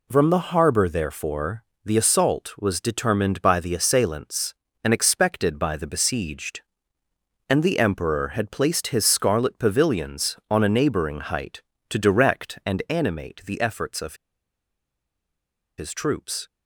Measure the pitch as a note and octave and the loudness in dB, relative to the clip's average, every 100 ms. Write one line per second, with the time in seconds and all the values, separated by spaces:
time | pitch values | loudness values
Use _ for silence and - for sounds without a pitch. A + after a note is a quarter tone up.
0 | _ C3 D3+ F3+ E3 E3+ E3 A2 F#2 E2 | _ 2 4 2 2 2 4 4 0 0
1 | D2+ - D#2 D2 D2+ A2+ _ _ G#2 A2 | -4 -4 -6 -4 -4 -6 _ _ 0 2
2 | - - E3+ E2 - - G2+ F2 B2 G#2 | 2 2 2 0 -6 -4 -4 -2 -4 -4
3 | A#2+ G2+ G2 F#2 G2 F2+ F2 E2+ - C3 | 0 2 2 2 4 4 0 -2 2 2
4 | G#2+ D2+ - - - _ _ _ A2+ A2+ | 2 -2 -8 -8 -8 _ _ _ 0 2
5 | - - F#3 - F2+ D2+ E2 D#2 D2+ - | 2 2 0 2 -2 0 -4 -4 -6 -2
6 | - B2+ E2 C#2+ - - _ _ _ _ | -2 -2 -6 -8 -12 -12 _ _ _ _
7 | _ _ _ _ - C#3 E3+ - A2 F#2 | _ _ _ _ 0 2 2 2 0 0
8 | E2+ D2 C#2+ A2+ G#2 - C#3+ E3+ - A2+ | -2 -2 -2 -4 -6 -2 0 0 -2 0
9 | - - G2 G#2+ B2 _ A2+ G#2 E3 G2 | 2 2 2 2 0 _ 0 2 2 0
10 | C#2 C#2+ - - _ G#2+ G#2 A2 D3 G#2 | -4 -6 -8 -8 _ 2 4 4 2 2
11 | D#2 D2 - D#2 C2+ - _ _ _ A2 | -2 -6 -6 -6 -8 -16 _ _ _ 2
12 | G#2 G2 C3 - - - G2 F#2+ - E3 | 4 4 4 2 -8 -10 -4 -4 -2 -2
13 | B2+ D#2+ C2 - - G2+ A#2 - D#2+ - | -2 -4 -10 -14 -10 -4 -4 -4 -8 -8
14 | D#2+ - _ _ _ _ _ _ _ _ | -10 -14 _ _ _ _ _ _ _ _
15 | _ _ _ _ _ _ _ - D#2 - | _ _ _ _ _ _ _ -12 -10 -6
16 | F2+ D2 - - - _ | -4 -4 -6 -10 -12 _